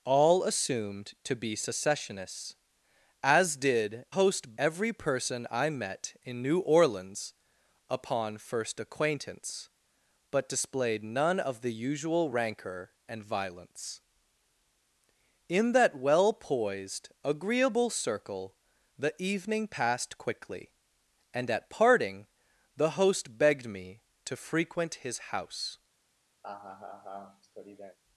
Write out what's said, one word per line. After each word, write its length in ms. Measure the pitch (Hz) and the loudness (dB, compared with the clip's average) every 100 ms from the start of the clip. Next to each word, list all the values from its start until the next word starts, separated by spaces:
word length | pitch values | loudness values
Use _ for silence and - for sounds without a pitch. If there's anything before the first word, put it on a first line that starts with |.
All 400 | 123 139 151 185 | 4 6 8 6
assumed 680 | - - - 123 104 101 101 - | 4 -2 0 -2 -4 -8 -12 -14
to 100 | - | -6
be 200 | 123 113 | -4 -2
Secessionists 1000 | 107 - 113 151 147 - 98 92 - - - _ _ _ _ _ _ | -4 -4 -2 0 0 -4 -10 -12 -12 -14 -16 _ _ _ _ _ _
as 320 | 135 156 180 | 4 6 4
did 480 | 143 135 117 107 113 - | 2 2 2 0 -6 -6
host 480 | 190 190 - 131 110 | 2 2 2 -8 -2
every 360 | 147 165 226 | -2 0 -4
person 520 | - 156 127 - 123 120 | -2 -2 -2 -2 -6 -4
I 180 | 117 151 | -2 -2
met 460 | 143 98 95 - - | -2 -6 -8 -12 -12
in 180 | - 123 | -10 -4
New 180 | 127 175 | 0 0
Orleans 760 | - 160 156 95 95 101 - _ _ _ _ _ _ | 6 6 6 2 -10 -12 -12 _ _ _ _ _ _
upon 480 | 131 - 123 110 107 | -6 -2 -2 -2 -6
first 420 | - 117 110 - | -6 -4 -4 -8
acquaintance 880 | 110 - 156 147 - 92 - - - _ _ _ _ _ _ | -10 -2 -2 -2 -8 -12 -12 -12 -16 _ _ _ _ _ _
but 160 | 139 131 | -2 0
displayed 560 | 131 - 135 120 107 | -6 -4 0 0 0
none 340 | 110 120 156 190 | -2 0 2 2
of 180 | 135 117 | -2 -4
the 140 | 120 | -6
usual 560 | 110 123 147 156 170 160 | -4 -4 -2 0 2 2
rancor 640 | 120 117 107 98 92 92 _ - | 0 0 -4 -10 -10 -12 _ -14
and 180 | 113 | -12
violence. 760 | 104 107 95 87 85 - - - _ _ _ _ _ _ _ _ _ _ _ _ _ _ _ | -4 -4 -4 -8 -18 -14 -14 -14 _ _ _ _ _ _ _ _ _ _ _ _ _ _ _
In 240 | 175 233 | 2 6
that 260 | 247 214 147 | 6 6 4
well 360 | 135 160 202 | 4 6 6
poised, 760 | 214 - 131 104 98 98 - - _ | 2 -2 0 0 -4 -8 -12 -14 _
agreeable 680 | 143 151 185 247 262 220 240 | -4 -2 0 2 2 2 0
circle 680 | - - 104 - 95 95 _ _ _ _ | 0 -2 -4 -6 -8 -10 _ _ _ _
the 200 | - 143 - | -4 -4 -2
evening 500 | 185 202 214 220 214 | -2 -2 -2 -4 -4
passed 520 | - 120 123 - - | 0 0 0 -4 -6
quickly, 540 | - 110 - 92 - _ _ _ _ _ _ | -6 -6 -10 -12 -12 _ _ _ _ _ _
and 160 | 120 117 | -6 -2
at 220 | 110 _ | -2 _
parting, 560 | - 226 233 104 95 104 _ _ _ _ - | 4 6 6 2 -6 -18 _ _ _ _ -2
the 140 | 156 | 0
host 480 | 147 196 190 - 113 | 4 2 2 -6 4
begged 260 | 147 143 | 4 4
me 360 | 120 95 92 98 _ _ | -4 -10 -12 -18 _ _
to 100 | - | -10
frequent 600 | 131 - 160 165 - 165 | -10 -2 -2 -2 -4 -6
his 220 | - 127 113 | -6 -10 -10
house. 600 | - 101 85 - - - _ _ _ _ _ _ - 101 101 98 95 98 101 98 98 _ _ 107 101 101 98 - _ | -6 -6 -6 -10 -10 -12 _ _ _ _ _ _ -16 -16 -16 -16 -16 -16 -14 -14 -16 _ _ -20 -18 -18 -20 -20 _